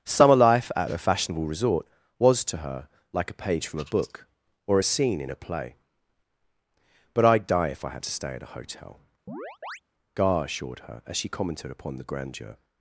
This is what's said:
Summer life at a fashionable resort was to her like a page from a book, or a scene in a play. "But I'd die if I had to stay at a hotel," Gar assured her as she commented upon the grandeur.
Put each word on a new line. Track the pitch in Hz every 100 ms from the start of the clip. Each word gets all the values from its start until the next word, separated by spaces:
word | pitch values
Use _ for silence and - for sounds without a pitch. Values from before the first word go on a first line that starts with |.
Summer | - - 143
life | 131 117 120 -
at | - 87
a | 85
fashionable | - 90 - 80
resort | 78 80 120 82 - _ _ _
was | 127 123
to | - 85
her | 76 65 69 _ _
like | 90 85
a |
page | - 101 82 -
from | 78
a |
book, | 73 104 - - - _ _ _ -
or | 98
a |
scene | 95 - 131 85
in | 67
a | 67
play. | - 85 62 _ _ _ _ _ _ _ _ _ _ _ _ _ _
"But | 117 117
I'd | 110 92
die | 87 80
if | 67
I | 71
had | 69
to | -
stay | - 69
at | 64
a | - 60
hotel," | - - 50 - _ _ - 277 494 - 807 - _ _ _
Gar | - 95 87
assured | 69 - 65 62
her | - 58 65
as | -
she | -
commented | - 92 78 65
upon | 65 73 67
the |
grandeur. | 64 69 65 62 53 55 _ _